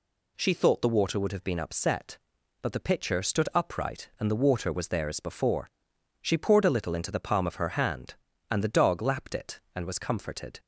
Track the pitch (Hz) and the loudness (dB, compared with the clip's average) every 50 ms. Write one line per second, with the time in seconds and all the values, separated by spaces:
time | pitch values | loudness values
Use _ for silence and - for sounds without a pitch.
0 | _ _ _ _ _ _ _ - - 196 175 - - 160 110 - - 120 117 107 | _ _ _ _ _ _ _ -2 0 0 2 6 6 4 4 4 2 2 4 4
1 | 98 92 - 104 98 95 95 90 _ 95 90 85 78 - - - - 170 117 - | 2 2 0 -2 -2 -2 -4 -4 _ -2 -2 -2 -4 -6 -6 -2 0 0 0 0
2 | - - - _ _ _ _ _ _ _ _ _ - 120 - 107 _ - 190 - | -4 -14 -20 _ _ _ _ _ _ _ _ _ -6 -4 -4 -4 _ 0 -2 -2
3 | - - 95 90 98 - - - 156 - - 85 85 _ - - 76 - - - | 0 -2 -2 0 0 0 0 0 0 2 0 -2 -2 _ -6 -6 -4 -6 -6 -10
4 | - - _ _ 107 104 107 113 135 143 127 113 - 90 76 90 85 - - 85 | -16 -20 _ _ -2 -2 0 4 4 4 4 4 0 -2 -2 -2 -4 -2 -2 -2
5 | 78 76 78 - - 82 - - 135 123 95 73 60 - _ _ _ _ _ _ | -2 -2 -6 -6 -8 -10 -6 -2 -2 0 0 -2 -4 -10 _ _ _ _ _ _
6 | _ _ _ _ - - 170 160 - - 208 208 202 180 131 110 - 90 82 85 | _ _ _ _ -2 -2 -2 -2 4 4 4 6 6 4 2 2 -2 -2 -4 -4
7 | 85 - 110 92 - - 110 98 90 87 - - 87 82 - 143 135 104 73 65 | -4 -4 -4 -6 -2 0 0 0 0 0 -2 -2 -4 -2 0 -2 -2 -2 -2 -6
8 | 64 - - _ _ _ _ _ _ _ 113 104 98 107 - 165 143 101 87 85 | -10 -16 -18 _ _ _ _ _ _ _ -2 0 0 2 4 4 4 4 4 2
9 | 107 131 135 120 - - - - - - - - _ _ _ 90 87 87 92 - | 0 -2 -2 -4 -6 -8 -8 -8 -8 -10 -16 -16 _ _ _ -8 -6 -6 -6 -8
10 | - - 120 101 - - - - - 60 - - _ | -4 -4 -4 -4 -4 -8 -10 -8 -10 -12 -14 -16 _